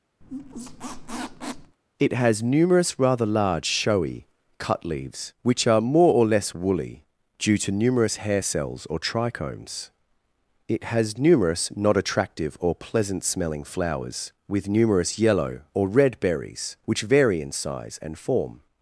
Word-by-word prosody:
It - - +2
has 115 -3 +2
numerous 170 +6 +3
rather 130 -3 +3
large, 100 -6 0
showy, - - 0 0.3
cut - - -3
leaves, 70 -6 -8
which 125 +1 +2
are 110 -2 +5
more 160 +10 +5
or 115 -2 +5
less 105 -2 +1
woolly, 85 -8 -4 0.3
due 105 0 +3
to 100 - -2
numerous 115 +1 +1
hair 100 0 -1
cells 70 -8 -4
or - - -3
trichomes. 115 - -5 0.8
It - - -3
has 115 -1 -2
numerous 90 - +4
not 105 0 +2
attractive 95 - -2
or 85 -2 0
pleasant 100 -4 -3
smelling 80 -5 -2
flowers, 70 -6 -5 0.2
with 100 0 -3
numerous 100 -5 +2
yellow 90 - +2
or 100 -1 0
red 130 +2 +4
berries, - - -4
which 110 +1 -1
vary 125 - +4
in 70 -1 -10
size - - -6
and 80 0 -11
form. - - -3
105 Hz, 135 wpm, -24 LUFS, 85-115 Hz, 0.8 s, are